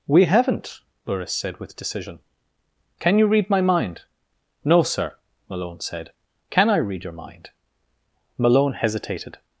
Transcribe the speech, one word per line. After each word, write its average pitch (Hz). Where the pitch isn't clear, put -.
"We 165
haven't," 190
Burris 92
said -
with -
decision. 90
"Can 196
you 220
read 202
my 190
mind?" 170
"No, 170
sir," 90
Malone 87
said. 82
"Can 208
I 202
read 101
your 85
mind?" 82
Malone 127
hesitated. -